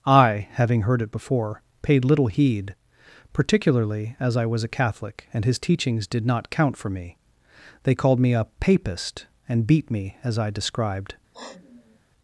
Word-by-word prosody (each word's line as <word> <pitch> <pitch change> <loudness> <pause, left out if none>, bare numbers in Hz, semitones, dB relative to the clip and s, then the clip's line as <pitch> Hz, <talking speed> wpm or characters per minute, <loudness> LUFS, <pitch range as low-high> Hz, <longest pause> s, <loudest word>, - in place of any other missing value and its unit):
I, 120 -8 +6
having 120 -3 +2
heard 125 +3 +1
it 110 -2 -5
before, 115 -2 -3 0.2
paid 140 -4 +4
little 145 0 +5
heed; 110 -5 +1 0.6
particularly 120 - +1
as 125 -2 0
I 120 -2 +1
was 115 0 -2
a 115 - -6
Catholic, 110 -5 -4
and 115 -2 -3
his 125 -2 +1
teachings 125 - 0
did 120 0 -3
not 120 -2 -1
count 155 -6 +1
for 110 - -8
me. 90 -2 -10 0.6
They 130 - +4
called 130 0 +3
me 125 -1 +4
a 110 -2 0
"Papist," 170 - 0 0.2
and 115 -3 0
beat 150 -3 +3
me, 100 -3 -5
as 120 -3 -2
I 110 -2 -1
described. 100 -1 -4
115 Hz, 160 wpm, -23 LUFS, 105-130 Hz, 0.6 s, I